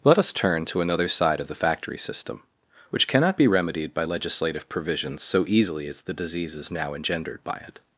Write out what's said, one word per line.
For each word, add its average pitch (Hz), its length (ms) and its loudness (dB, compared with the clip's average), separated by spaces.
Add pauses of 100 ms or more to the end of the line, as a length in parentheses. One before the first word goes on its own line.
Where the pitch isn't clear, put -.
Let 147 140 8
us 196 160 2
turn 82 320 2
to - 160 -2
another 85 260 2
side 80 320 2
of 71 80 -8
the 73 80 -8
factory - 420 -2
system - 440 -6 (480)
which - 180 0
cannot 170 300 2
be 143 100 6
remedied 82 460 2
by 82 100 0
legislative 82 680 -2
provisions 76 560 -4
so 92 240 2
easily 90 400 2
as 73 140 -10
the 95 120 -8
diseases 80 580 -6
now 76 240 -4
engendered 78 480 -6
by - 240 -6
it. - 140 -20 (160)